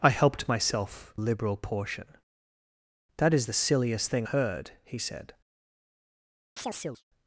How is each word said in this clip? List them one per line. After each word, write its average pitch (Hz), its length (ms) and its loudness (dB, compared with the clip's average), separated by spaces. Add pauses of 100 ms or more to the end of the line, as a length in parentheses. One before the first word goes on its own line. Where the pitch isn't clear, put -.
I 147 60 8
helped - 380 4
myself - 680 -2
liberal 107 400 -2
portion. - 640 -8 (1000)
"That 160 140 6
is 131 140 4
the 113 80 -6
silliest 120 580 0
thing 120 160 0
Heard," 110 480 -2 (120)
he - 160 -10
said. - 360 -10 (1900)